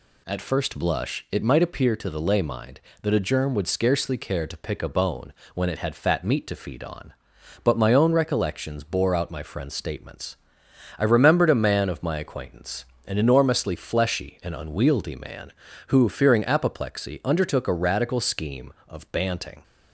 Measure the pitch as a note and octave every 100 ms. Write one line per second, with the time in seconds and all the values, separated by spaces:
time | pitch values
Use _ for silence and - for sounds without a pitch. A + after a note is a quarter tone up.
0 | _ _ - G2 - C3+ - D2+ E2+ C#2+
1 | B1 - - G2+ A2+ D3 E3+ - B2+ A2
2 | F#2 D2+ E2 G#2 D#2 B1 A#1+ C2 - -
3 | G#2 G#2 F#2+ C3 C3+ A#2+ F2 - A#2 C#3
4 | - B2+ - F#2 D#2 - - G#2 D#2+ F#2
5 | F#2 C2+ - - - - F2+ D#2 E2 -
6 | F#2 D#2 F2+ D3 - - - C2+ - -
7 | - - _ _ - - - A2+ A2 B2+
8 | E3 E3 D#3 C3 E2 - - D2 D2+ F#2
9 | F#2+ F2 E2+ D2+ D2+ - C#2+ - D#2+ D2+
10 | - - - - _ _ _ - - -
11 | G#2+ A#2+ C#3+ F3 E3+ B2+ G#2+ G2+ F#2+ E2+
12 | E2+ D#2 D2+ C2+ C2 - - - - _
13 | - G2+ A#2 C3 C3+ A#2+ G2+ F2+ - A#2
14 | A2+ - - _ F2+ C#2+ D#2 D2+ C3+ B2+
15 | E2 C2 - F#2+ - _ - - - C3+
16 | A2+ - C#3 A2+ - C#3+ A#2 - B1+ -
17 | - D2 B2 B2+ - C3+ - F2 F2 G2+
18 | A#2 B2 - - D#2 C#2 C2+ - _ D#2+
19 | - D#2+ F#2 F2 - D#2 _ _ _